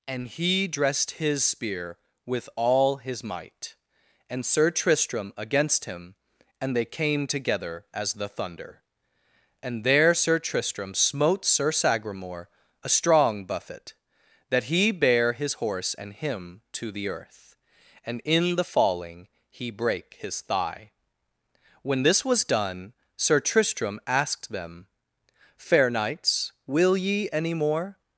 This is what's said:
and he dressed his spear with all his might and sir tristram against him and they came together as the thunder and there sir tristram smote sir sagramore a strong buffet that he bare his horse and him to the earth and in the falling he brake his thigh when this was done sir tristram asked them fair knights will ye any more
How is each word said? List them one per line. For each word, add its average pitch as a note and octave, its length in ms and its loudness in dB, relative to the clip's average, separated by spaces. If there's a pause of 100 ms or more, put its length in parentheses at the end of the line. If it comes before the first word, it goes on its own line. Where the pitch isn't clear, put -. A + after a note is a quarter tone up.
and B2+ 200 -6
he F#3 400 0
dressed C#3+ 440 0
his D3 320 0
spear F2+ 540 -4 (280)
with B2 300 -4
all C3 420 2
his B2 260 -8
might - 520 -10 (540)
and B2+ 160 -6
sir D#3 260 2
tristram B2+ 680 0
against C3+ 480 0
him F2 300 -10 (440)
and C3+ 160 -2
they A#2 100 2
came D3 420 -2
together G2 680 -4
as G#2 200 -4
the G#2 160 -6
thunder E2+ 520 -10 (840)
and A#2+ 200 -6
there D3 300 6
sir E3 260 2
tristram G2+ 540 -4
smote D#3 520 2
sir D3 260 2
sagramore G2 760 -2 (340)
a B2 60 -8
strong B2+ 560 4
buffet - 480 -8 (560)
that B2+ 160 2
he F3+ 260 4
bare B2 420 4
his C#3+ 200 -4
horse G2 400 -4
and G#2 200 -10
him G#2 480 -8 (120)
to A2+ 180 -8
the G2+ 160 -6
earth - 480 -10 (500)
and A#2+ 200 -6
in E3+ 300 2
the F3 80 0
falling F2 680 0 (220)
he A#2+ 220 -10
brake G#2+ 480 -4
his - 220 -8
thigh F#2+ 500 -4 (920)
when C3 200 0
this E3+ 200 6
was B3+ 220 2
done G2 480 -2 (240)
sir D3 220 2
tristram A2+ 680 0
asked C3+ 440 -2
them F2 360 -8 (720)
fair C#3 340 4
knights A#2 600 -2 (140)
will F3+ 300 4
ye G3 340 -2
any E3 220 -2
more E3 460 -2 (180)